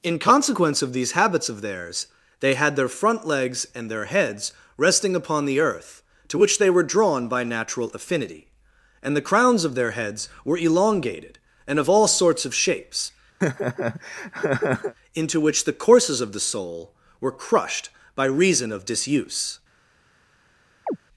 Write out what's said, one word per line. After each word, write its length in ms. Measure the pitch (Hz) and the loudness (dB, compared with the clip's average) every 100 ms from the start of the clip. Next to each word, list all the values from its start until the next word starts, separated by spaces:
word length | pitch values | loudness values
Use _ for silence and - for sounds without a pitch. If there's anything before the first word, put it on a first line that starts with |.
In 140 | 175 170 | -4 0
consequence 640 | 202 269 285 196 165 143 | 4 4 4 2 2 2
of 120 | 131 | -2
these 180 | 127 123 | -2 -2
habits 360 | 170 214 165 - | 2 2 2 -4
of 140 | 104 | -8
theirs 460 | 104 92 87 - - _ _ _ | -8 -8 -8 -10 -12 _ _ _
they 160 | 135 | -2
had 200 | 131 147 | 2 0
their 120 | 143 127 | 0 -2
front 400 | - 214 226 160 | 0 0 0 -2
legs 400 | 143 127 123 - | -2 -2 -6 -10
and 160 | 123 113 | -10 -8
their 140 | 110 | -6
heads 460 | 104 190 143 104 - - _ | -2 -2 -2 -4 -10 -12 _
resting 400 | - 165 190 202 | 0 2 2 0
upon 300 | 180 - 151 | -2 -2 -2
the 140 | 143 135 | 0 0
earth 420 | 156 85 - - _ _ _ | 0 -2 -14 -20 _ _ _
to 120 | 156 | 2
which 180 | 202 - | 2 6
they 140 | 196 | 4
were 180 | 180 160 | 4 2
drawn 380 | 196 208 135 120 | 2 2 2 -2
by 160 | 123 | -2
natural 480 | 120 117 113 - 113 | -2 -4 -6 -6 -6
affinity; 540 | 101 - 170 101 78 _ _ _ _ _ _ | -8 -4 -4 -4 -10 _ _ _ _ _ _
and 120 | 131 | -4
the 140 | 147 143 | -4 2
crowns 380 | 202 247 226 165 | 4 6 4 0
of 80 | |
their 180 | 127 117 | -2 -2
heads 380 | 113 107 104 - - 127 | -2 -6 -8 -14 -10 -4
were 100 | 170 | 0
elongated 840 | 165 165 214 202 123 80 - - _ _ - | 2 4 2 2 -4 -8 -16 -20 _ _ -4
and 120 | 147 | 0
of 120 | 143 | 4
all 180 | 202 214 | 4 4
sorts 380 | - 175 156 131 | 4 2 2 -2
of 80 | |
shapes, 580 | - - 135 - - - _ _ _ 160 135 123 - 117 - - - 190 - 349 135 147 127 - - _ | -2 -2 -2 -6 -10 -10 _ _ _ -4 -2 -6 -4 -6 -6 -16 -16 -14 -6 -2 0 0 -2 -6 -12 _
into 260 | 160 160 160 | -6 -2 0
which 240 | 151 147 | 2 0
the 80 | - | -4
courses 480 | 147 - 240 226 127 | -2 6 8 6 -4
of 120 | 113 | -4
the 120 | 98 | -6
soul 460 | - 110 90 85 82 _ _ _ | -6 -6 -8 -10 -14 _ _ _
were 120 | 131 | -8
crushed 580 | - - 208 - - - _ _ | -8 0 0 0 -8 -10 _ _
by 100 | - | -2
reason 460 | 135 135 190 143 117 | 0 2 4 2 -2
of 140 | 104 | -8
disuse. 720 | 98 110 127 151 - - - - _ _ _ _ _ _ _ _ _ _ _ _ - - _ | -6 -6 0 -2 -2 -8 -8 -10 _ _ _ _ _ _ _ _ _ _ _ _ -10 -10 _